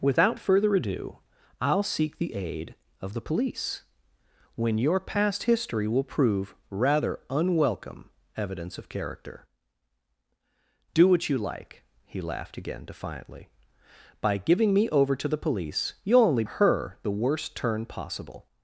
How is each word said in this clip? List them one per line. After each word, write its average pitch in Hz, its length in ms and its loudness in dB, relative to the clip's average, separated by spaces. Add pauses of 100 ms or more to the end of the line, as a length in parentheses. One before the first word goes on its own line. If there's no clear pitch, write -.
without 151 380 2
further 202 360 4
ado, 113 440 -2 (420)
I'll 151 220 2
seek - 340 -2
the - 160 -4
aid 82 420 -4 (240)
of 101 140 -8
the 113 80 -4
police, - 640 -4 (720)
when 113 220 0
your 147 220 2
past 202 440 -2
history 123 440 0
will 120 160 2
prove 104 520 0 (140)
rather 123 600 0
unwelcome 151 800 0 (260)
evidence 92 440 -6
of - 100 -16
character." - 560 -8 (1500)
"Do 175 140 8
what 180 220 2
you 139 80 2
like," - 460 -8 (200)
he - 160 -8
laughed 82 380 -6
again 69 280 -8
defiantly. 71 640 -10 (720)
"By 104 160 2
giving 190 360 4
me 202 160 4
over 139 260 4
to - 120 -6
the 143 160 -2
police 92 500 -4 (100)
you'll 240 200 6
only 135 200 4
her 107 600 0
the 101 120 0
worst 131 380 -2
turn 113 320 -2
possible. - 640 -10 (140)